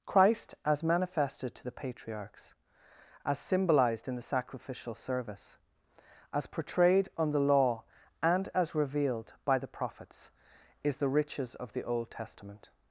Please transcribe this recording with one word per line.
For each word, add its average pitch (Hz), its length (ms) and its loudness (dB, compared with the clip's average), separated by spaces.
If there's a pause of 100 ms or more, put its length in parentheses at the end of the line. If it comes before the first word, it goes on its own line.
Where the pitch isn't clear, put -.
Christ 202 500 4 (100)
as 151 180 2
manifested 160 720 0
to - 80 -14
the 123 80 -6
patriarchs, - 800 -10 (720)
as 143 160 0
symbolized 147 680 2
in 127 80 -4
the 123 60 -6
sacrificial 123 760 -6
service, 120 640 -6 (760)
as 147 140 -2
portrayed 180 720 2
on 156 140 0
the 147 80 2
law, 139 440 4 (400)
and 185 300 2
as 175 220 0
revealed 139 580 -2 (120)
by 135 140 4
the 127 80 -6
prophets, - 640 -8 (520)
is 143 140 0
the 143 100 0
riches 139 480 -2
of - 180 -12
the 127 100 -4
Old 117 260 -2
Testament. - 640 -12 (180)